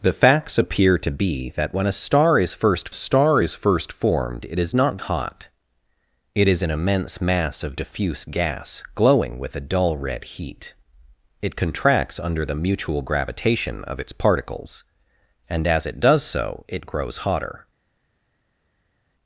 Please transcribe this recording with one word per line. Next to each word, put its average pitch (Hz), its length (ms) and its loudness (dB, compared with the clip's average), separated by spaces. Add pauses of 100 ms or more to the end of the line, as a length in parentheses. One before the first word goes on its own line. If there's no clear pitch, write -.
The 92 100 4
facts 143 440 4
appear 95 400 4
to 82 140 -2
be 71 400 -2
that 76 240 -4
when 98 100 0
a 101 60 0
star 147 480 2
is 90 160 2
first 98 340 0
star 139 520 2
is 85 180 0
first 92 360 0
formed 60 560 -2
it 85 100 -4
is 87 140 0
not 127 260 2
hot. - 540 -6 (880)
It 101 120 4
is 90 160 4
an 80 80 0
immense 90 480 0
mass 87 460 0
of 71 100 -6
diffuse - 480 -4
gas 80 580 -4 (140)
glowing 101 440 2
with 69 180 -8
a 69 40 -4
dull 87 360 0
red 65 260 -6
heat. - 500 -12 (680)
It 101 160 -4
contracts 92 600 0
under 80 260 -2
the 71 100 -4
mutual 82 460 -2
gravitation 67 840 -2
of - 140 -8
its - 140 -8
particles, - 720 0 (640)
and 82 180 0
as 80 180 2
it 67 140 -8
does 139 240 4
so 50 460 -4
it 90 160 -8
grows 67 340 -4
hotter. - 460 -4 (1600)